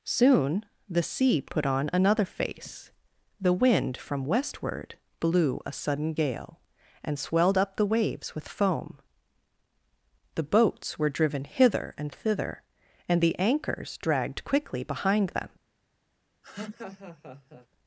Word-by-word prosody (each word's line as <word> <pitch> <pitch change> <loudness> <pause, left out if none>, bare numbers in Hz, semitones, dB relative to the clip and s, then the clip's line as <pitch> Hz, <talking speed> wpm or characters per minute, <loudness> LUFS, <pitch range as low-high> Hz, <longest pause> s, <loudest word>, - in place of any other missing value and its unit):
Soon 210 - +4 0.2
the 170 -1 +1
sea 255 - +2
put 150 +3 -3
on 135 +2 +1
another 195 +3 +4
face, - - -7 0.5
the 180 -2 +3
wind 185 - +3
from 140 0 -5
westward 230 - -3 0.2
blew 165 -5 +2
a - - -5
sudden 150 +2 -2
gale 150 -5 -3 0.4
and 145 -2 -3
swelled 175 +6 +2
up 195 0 +1
the 210 - +2
waves 220 0 -1
with 155 - -8
foam. 195 -5 -1 1.4
The 160 - -1
boats 210 +8 +2
were 150 -1 +2
driven 145 -2 0
hither 250 - +3
and 150 0 -6
thither, 215 -2 -3 0.5
and 175 -1 +3
the 165 0 +3
anchors 250 +11 -1
dragged - - -1
quickly 275 - -1
behind 190 +8 +1
them. - - -5
175 Hz, 120 wpm, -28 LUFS, 150-210 Hz, 1.4 s, Soon